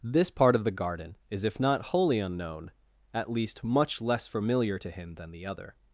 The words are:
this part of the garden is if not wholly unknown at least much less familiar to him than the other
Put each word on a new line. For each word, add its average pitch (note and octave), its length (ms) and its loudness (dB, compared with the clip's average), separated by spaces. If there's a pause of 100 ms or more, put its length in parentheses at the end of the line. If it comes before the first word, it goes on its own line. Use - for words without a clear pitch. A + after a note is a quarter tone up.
this C#3+ 280 2
part B2+ 240 6
of A2+ 80 2
the G#2+ 80 0
garden F2 440 -6 (140)
is G2 140 -4
if G#2+ 160 -2
not C3+ 280 2
wholly F3 320 4
unknown F2 520 -6 (420)
at A2+ 180 -4
least A2+ 320 -2
much B2+ 380 2
less A#2 260 0
familiar A2 520 0
to - 160 -8
him E2+ 240 -12
than E2 160 -14
the E2+ 140 -12
other G2 300 -8 (200)